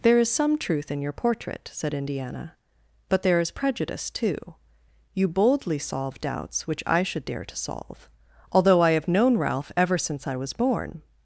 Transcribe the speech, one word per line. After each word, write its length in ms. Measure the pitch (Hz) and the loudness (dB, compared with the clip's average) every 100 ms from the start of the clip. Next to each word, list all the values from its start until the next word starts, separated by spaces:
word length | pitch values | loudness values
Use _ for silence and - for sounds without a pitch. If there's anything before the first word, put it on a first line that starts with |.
"There 180 | 233 240 | 6 6
is 120 | 233 | 4
some 260 | - 302 302 | 2 2 0
truth 320 | - 151 - | 0 -2 -2
in 120 | 143 | -4
your 100 | 143 | -4
portrait," 580 | - 240 226 - - - | -2 -2 -2 -6 -10 -12
said 200 | - 151 | -6 -4
Indiana, 600 | 143 139 139 127 127 123 _ _ _ _ _ _ | -4 -4 -4 -6 -8 -12 _ _ _ _ _ _
"but 120 | 190 | 0
there 180 | 185 175 | 4 2
is 120 | 170 | 0
prejudice 580 | - 277 254 160 - - | -2 -2 -2 -4 -4 -8
too. 280 | - 220 - - - _ _ _ _ _ | -4 -2 -2 -8 -20 _ _ _ _ _
You 140 | - 190 | 0 0
boldly 500 | 180 220 277 - 147 | 4 4 2 0 -4
solve 420 | - 139 135 - | -4 -4 -6 -6
doubts 440 | 143 123 - - | -6 -6 -6 -8
which 180 | - 156 - | -4 -6 0
I 160 | 175 | 0
should 220 | 185 156 | 0 -4
dare 200 | - 131 | -6 -8
to 100 | - | -8
solve, 540 | - - - - - - _ _ - - | -10 -8 -10 -10 -16 -18 _ _ -20 2
although 300 | 190 185 180 | 4 6 6
I 100 | 165 | 6
have 160 | 160 160 | 4 2
known 300 | 180 254 226 | 4 4 4
Ralph 340 | 139 131 - - | 0 -2 -2 0
ever 200 | 180 180 | 2 0
since 280 | - 147 | -2 -6
I 100 | 147 | -4
was 180 | 127 135 | -6 -6
born. 500 | - 262 190 80 - _ _ | -2 0 0 -4 -10 _ _